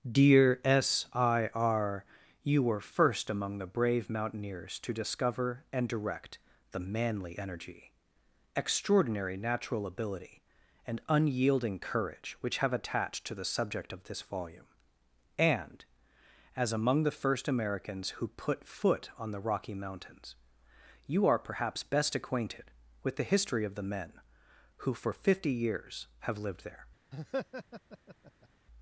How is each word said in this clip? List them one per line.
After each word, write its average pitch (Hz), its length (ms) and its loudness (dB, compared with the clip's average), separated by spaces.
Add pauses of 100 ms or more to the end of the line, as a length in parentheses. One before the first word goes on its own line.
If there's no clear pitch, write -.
DEAR 135 560 8
S 135 480 4
I 117 400 2
R, 110 520 0 (360)
You 143 220 4
were 113 160 2
first - 500 2
among 101 300 -2
the 95 80 -6
brave 120 420 2
mountaineers 104 720 -6
to 117 160 -4
discover 123 760 -2
and 127 160 0
direct 104 520 -6 (320)
the 95 80 -4
manly 98 600 -4
energy, 92 540 -10 (640)
extraordinary 113 800 2
natural 113 500 -2
ability, 92 560 -6 (460)
and 117 220 -4
unyielding 131 680 2
courage - 600 -4
which - 200 -4
have 131 140 2
attached - 540 -4
to 107 80 -8
the 98 80 -8
subject 104 500 -4
of 92 120 -14
this - 180 -8
volume; 87 460 -8 (680)
and, 139 480 0 (720)
as 120 160 0
among 120 300 4
the 151 80 2
first - 380 0
Americans 104 720 -2
who 113 60 -2
put - 400 -4
foot - 500 0
on 110 140 -6
the 101 80 -6
Rocky 104 340 -2
Mountains, 98 640 -10 (720)
you 185 180 2
are 127 140 6
perhaps - 420 -4
best - 320 0
acquainted - 560 -4 (320)
with 131 140 -2
the 127 80 -2
history 143 400 2
of 98 100 -4
the 101 80 -6
men, 98 380 -6 (640)
who, 127 120 0
for - 180 -2
fifty 185 380 0
years, 117 560 -4 (140)
have 107 180 -4
lived 104 260 -6
there. - 220 -14 (2000)